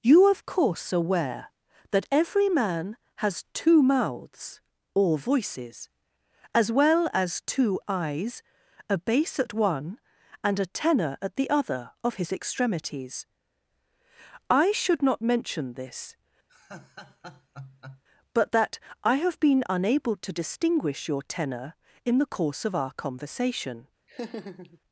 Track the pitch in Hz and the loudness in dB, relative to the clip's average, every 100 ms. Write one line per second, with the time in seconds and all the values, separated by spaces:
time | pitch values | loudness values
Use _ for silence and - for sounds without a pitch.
0 | 226 330 392 392 - - 202 170 - 180 | 8 8 8 4 -2 0 0 0 -2 -2
1 | 165 185 139 120 - _ _ _ _ 202 | 2 0 0 -6 -12 _ _ _ _ -2
2 | - 285 330 403 403 330 208 170 180 220 | 2 2 2 2 2 2 0 -2 -4 -10
3 | _ - 208 175 - - - 330 262 269 | _ -4 -2 -2 -12 -2 4 6 6 4
4 | 175 120 139 - - - _ _ _ 196 | 0 -4 -12 -16 -18 -18 _ _ _ 2
5 | 190 151 226 277 - - 120 - - _ | 4 2 2 0 0 -10 -12 -14 -20 _
6 | _ _ _ _ - 233 214 233 294 330 | _ _ _ _ -2 0 2 4 4 4
7 | 339 196 180 - - - 233 190 - 190 | 2 0 -2 -6 -6 0 2 0 -2 -4
8 | 156 147 220 - _ _ _ - - 190 | -2 -4 -6 -8 _ _ _ -20 -4 -2
9 | - 247 320 - 247 214 208 143 151 214 | 2 0 0 -2 -4 0 0 0 -6 -12
10 | _ _ _ - 208 202 190 - 320 285 | _ _ _ -6 -2 -2 -4 -2 2 2
11 | 151 139 196 - 269 294 - 127 120 _ | 0 -4 -6 -4 0 0 0 -6 -8 _
12 | 240 - 180 185 - - 247 170 - 139 | -6 -4 -6 -6 -6 -4 -2 -2 -6 -10
13 | 127 - - _ _ _ _ _ _ _ | -10 -14 -16 _ _ _ _ _ _ _
14 | _ - - - _ 254 359 427 - 320 | _ -20 -20 -20 _ 2 2 0 0 0
15 | 269 240 226 240 - - 131 123 131 - | 2 0 0 -2 -2 -8 -8 -8 -12 -12
16 | - - _ _ _ _ _ 180 - - | -16 -20 _ _ _ _ _ -20 -18 -20
17 | - _ 156 139 _ 139 - _ 135 - | -20 _ -20 -20 _ -18 -18 _ -20 -20
18 | _ _ _ 233 - 226 220 - - - | _ _ _ 0 2 2 0 -4 -18 -4
19 | - 269 349 - 302 269 - 180 190 285 | 0 2 0 2 4 4 2 -2 0 0
20 | 240 202 - 175 165 - 330 339 170 139 | -2 -6 -6 -6 -6 -4 0 0 0 -4
21 | - 139 - - 143 123 135 - _ _ | -4 -4 -4 -6 -4 -6 -10 -16 _ _
22 | 247 254 285 - 156 - 214 185 135 - | 0 0 0 -2 -4 -2 -4 -2 -4 -6
23 | 143 127 147 - 247 - 135 117 123 _ | -8 -8 -10 -4 -4 -4 -8 -10 -16 _
24 | _ - 226 220 180 180 156 165 _ | _ -12 -10 -10 -12 -16 -18 -20 _